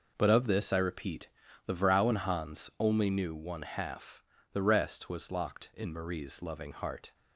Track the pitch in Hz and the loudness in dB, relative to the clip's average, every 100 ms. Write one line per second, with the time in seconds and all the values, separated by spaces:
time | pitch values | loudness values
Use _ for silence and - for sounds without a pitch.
0 | _ - 104 113 127 98 - 95 92 - | _ 2 6 6 6 2 2 0 0 -2
1 | 98 80 - _ - - - 87 95 95 | -6 -6 -12 _ -20 -14 -6 2 4 6
2 | 110 107 95 87 78 78 - _ 110 110 | 4 2 0 -2 -2 -8 -12 _ 2 4
3 | 101 95 90 78 82 85 - - 85 67 | 2 2 -2 -4 -6 -8 -6 -6 -6 -8
4 | - - _ _ _ 101 98 107 - - | -14 -20 _ _ _ 0 4 4 2 -6
5 | - 85 - 90 78 - - - 104 82 | -6 -6 -4 -4 -4 -8 -18 -8 -6 -6
6 | 82 85 71 - 85 76 73 - 80 67 | -4 -6 -6 -6 -6 -6 -10 -6 -6 -6
7 | - _ _ | -14 _ _